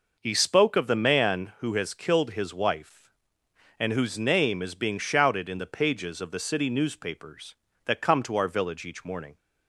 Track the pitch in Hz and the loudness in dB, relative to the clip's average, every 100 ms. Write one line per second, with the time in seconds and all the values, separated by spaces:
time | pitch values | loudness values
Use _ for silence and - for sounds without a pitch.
0 | _ _ 113 104 - 185 208 190 123 110 | _ _ -4 0 4 6 6 4 2 2
1 | 117 143 110 92 95 - 120 104 95 - | 4 4 4 0 -4 -6 -2 -2 -4 -6
2 | - 165 131 101 92 87 101 80 76 - | 0 2 0 -4 -6 -2 -2 -2 -8 -20
3 | _ _ _ _ _ _ _ _ 113 113 | _ _ _ _ _ _ _ _ -2 0
4 | 120 107 113 185 135 95 90 90 113 101 | 0 -2 2 2 2 0 -6 -4 -4 -4
5 | - 147 143 101 90 92 90 - 151 120 | 0 4 4 2 -4 -8 -8 -2 -2 -2
6 | 87 82 90 92 - 156 139 123 151 - | -8 -8 -8 -6 -4 -2 0 0 -2 -4
7 | 90 80 78 73 - _ _ _ - 113 | -10 -10 -14 -18 -20 _ _ _ -4 -2
8 | - 151 120 104 95 101 87 80 87 - | 2 2 2 0 0 0 -2 -4 -10 -12
9 | 87 92 73 76 _ _ | -10 -10 -10 -18 _ _